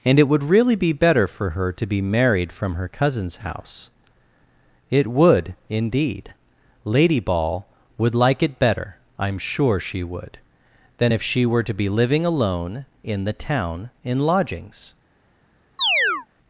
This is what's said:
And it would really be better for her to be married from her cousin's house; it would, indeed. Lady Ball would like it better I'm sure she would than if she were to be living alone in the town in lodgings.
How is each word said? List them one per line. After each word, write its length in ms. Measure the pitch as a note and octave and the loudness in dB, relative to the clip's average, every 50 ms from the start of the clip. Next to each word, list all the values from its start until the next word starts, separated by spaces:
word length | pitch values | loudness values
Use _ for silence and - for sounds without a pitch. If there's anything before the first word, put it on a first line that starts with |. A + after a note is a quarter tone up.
| _ | _
And 160 | B2+ C3+ C#3+ | 4 6 6
it 80 | D3+ | 6
would 160 | C3 D3+ D3 C#3 | 6 4 0 2
really 320 | D3 F3+ G#3+ B3 B3 A#3 | 4 4 4 4 4 0
be 180 | F#3+ F3+ E3 D#3 | 0 0 -2 0
better 340 | C3+ E3+ E3+ D#3+ B2+ G2+ | 2 2 4 4 4 2
for 240 | F2+ - - G#2 F#2 | 0 -2 -4 -6 -4
her 200 | D#2 F#2+ F#2 F#2 F2+ | -2 -2 -4 -4 -2
to 120 | - A2+ | -4 -4
be 160 | F#2+ G#2 G2 | -2 -2 -2
married 500 | G2 G2 G#2 A#2 C3 B2+ G#2+ F2+ F2+ E2+ | 0 0 2 2 2 2 2 2 -2 -4
from 240 | - - A2 F#2+ E2+ | -6 -6 -4 -4 -4
her 120 | E2+ F#2 | -4 -6
cousin's 500 | F2 - - C#3+ D3 C3 A#2 F#2+ F2 - | -8 -4 -2 -2 -2 0 -2 -6 -6 -8
house; 540 | - G#2+ - - - - - - - - - _ _ _ _ _ _ _ _ _ _ _ _ _ _ _ _ _ _ _ _ | -8 -10 -10 -10 -10 -12 -14 -14 -14 -14 -18 _ _ _ _ _ _ _ _ _ _ _ _ _ _ _ _ _ _ _ _
it 160 | C3 C#3 C#3 | 0 0 0
would, 480 | G#2+ A#2+ C3 E3 F3+ C3+ F#2 E2 F2+ F2+ _ _ _ | 2 2 6 6 6 6 4 2 -4 -14 _ _ _
indeed. 640 | G#2+ A2 A2+ A2 A2+ C3+ D#3 C3+ F#2 F#2 - - - _ _ _ _ _ _ _ _ _ _ | -4 -2 -2 0 0 0 0 -2 -4 -6 -12 -18 -20 _ _ _ _ _ _ _ _ _ _
Lady 360 | G#2+ A2 C3+ E3 E3+ D#3+ B2 | 0 2 4 4 4 2 0
Ball 500 | - F#2 F2+ E2 D#2+ D#2+ E2+ F#2 G2+ _ _ _ _ _ _ - | 0 0 0 0 0 -2 -4 -6 -8 _ _ _ _ _ _ -2
would 160 | A2 A#2+ A2+ | -2 0 2
like 260 | A#2+ B2 C3 C3+ - | 2 2 2 2 0
it 160 | E3 D#3 C3 | -2 -4 0
better 400 | _ C3 A#2 G#2 - - - - _ _ _ _ - | _ 2 2 2 0 -6 -12 -14 _ _ _ _ -6
I'm 180 | G2 G2 G2 | -6 -6 -6
sure 420 | F#2 - - - - C#3+ B2+ G#2 F#2+ | -6 -8 -8 -2 0 2 2 2 0
she 240 | - - - F#2+ F2 | -2 -6 -8 -8 -8
would 360 | E2+ F2+ F2+ - - - - _ _ _ _ _ _ _ _ _ _ _ | -6 -8 -12 -12 -14 -20 -20 _ _ _ _ _ _ _ _ _ _ _
than 160 | - A#2+ A#2+ | -2 0 0
if 100 | A#2 G#2+ | 2 0
she 240 | - - - B2+ B2 | -2 -2 0 0 2
were 180 | A#2 A#2 A#2+ A2 | 2 2 0 0
to 100 | - - | -2 -4
be 160 | F#2+ G#2 G2 | -2 -2 0
living 360 | G2 A2+ A#2+ A#2+ C#3+ D#3 E3+ | 2 0 2 2 2 0 0
alone 600 | F3 E3+ D3 A2+ G2 F2+ F2 E2+ F2 G2+ C3+ C3+ _ _ _ - | -2 0 0 0 0 0 -2 -4 -6 -8 -10 -14 _ _ _ -8
in 220 | A#2+ G#2 G2 G2 | -6 -6 -4 -4
the 80 | G#2 G#2+ | -4 -6
town 560 | _ - - D3+ B2+ F#2 E2+ E2 E2+ G#2 A#2+ _ _ _ | _ -6 -4 -4 -2 -2 -4 -6 -8 -10 -14 _ _ _
in 160 | B2 B2 C3 | -4 -2 -2
lodgings. 760 | C#3+ D#3 F3 G3 F3 - F#2 - F2 G#2 - - - - _ _ _ _ _ _ _ _ _ _ _ _ _ _ _ _ _ - - - - C6+ - C6+ C6+ C6+ A#5 _ _ _ _ | 0 0 0 0 0 -2 -6 -12 -12 -16 -18 -18 -18 -18 _ _ _ _ _ _ _ _ _ _ _ _ _ _ _ _ _ 0 0 2 2 2 0 0 -2 -4 -8 _ _ _ _